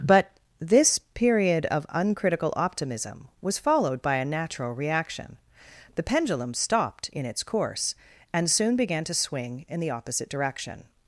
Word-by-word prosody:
But 195 0 +7 0.3
this 240 - +7
period 205 -9 +2
of 150 -1 -1
uncritical 170 -3 0
optimism 150 -7 -4
was 195 +2 -1
followed 290 - +2
by 140 0 +1
a 130 0 -1
natural 155 -4 -4
reaction. 155 +5 -3 0.6
The - - -2
pendulum 200 - -1
stopped 225 - 0
in 150 -4 -7
its 120 -3 -3
course, - - -2 0.4
and 170 -1 +2
soon 220 +8 +4
began 170 -11 0
to 170 - -5
swing 130 -3 -2
in 170 +2 -6
the 160 -1 -2
opposite 120 -1 -4
direction. 140 -2 -5
160 Hz, 145 wpm, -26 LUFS, 140-195 Hz, 0.6 s, But